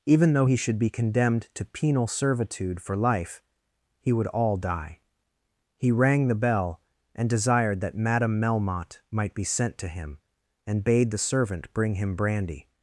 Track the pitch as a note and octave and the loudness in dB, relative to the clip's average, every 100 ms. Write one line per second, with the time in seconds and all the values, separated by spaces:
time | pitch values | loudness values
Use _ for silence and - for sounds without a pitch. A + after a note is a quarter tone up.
0 | - D#3 E3+ C#3+ C3 B2 - A2 A2 - | 4 6 6 6 4 4 0 0 0 0
1 | A2+ A#2+ A#2+ A#2 - - - - D3+ C#3 | 0 2 2 0 -2 -10 -10 -2 0 2
2 | A#2 - C#3 B2 A2 - F#2+ F2 - G2 | 0 0 0 0 -2 -4 -6 -6 -6 -2
3 | A#2+ G#2+ E2+ - _ _ _ _ _ _ | 0 0 -4 -12 _ _ _ _ _ _
4 | - A#2 G2+ A2+ A2+ G2 F#2 E2+ D#2 D#2+ | 0 0 0 0 0 -2 -4 -6 -8 -16
5 | _ _ _ _ _ _ _ _ B2+ A#2 | _ _ _ _ _ _ _ _ 0 2
6 | C3 C#3+ C3+ A2 A#2+ G#2+ F2 E2 _ _ | 4 4 2 0 0 0 -2 -8 _ _
7 | _ - A#2 A#2 A#2 A#2+ A2 G2 F#2+ G2+ | _ -4 0 0 2 2 2 -2 -4 -2
8 | A2+ A#2 A#2 G#2+ A2+ A2+ G2 F2+ E2 - | 0 0 0 0 0 0 0 -4 -8 -16
9 | _ G#2+ G#2 - F#2+ - A#2+ - F2+ E2+ | _ -4 -4 -4 -4 -2 -4 -4 -10 -10
10 | D2+ D2 _ _ _ _ - G#2 G2+ A#2 | -12 -14 _ _ _ _ -4 -2 2 2
11 | A#2+ G#2+ - C3+ A2+ F2+ - - A2 G2 | 2 0 -2 -2 -2 -4 -6 -2 -2 0
12 | G2+ F#2 G#2 G#2+ F#2 C#2+ _ _ | -2 -2 -2 0 -4 -8 _ _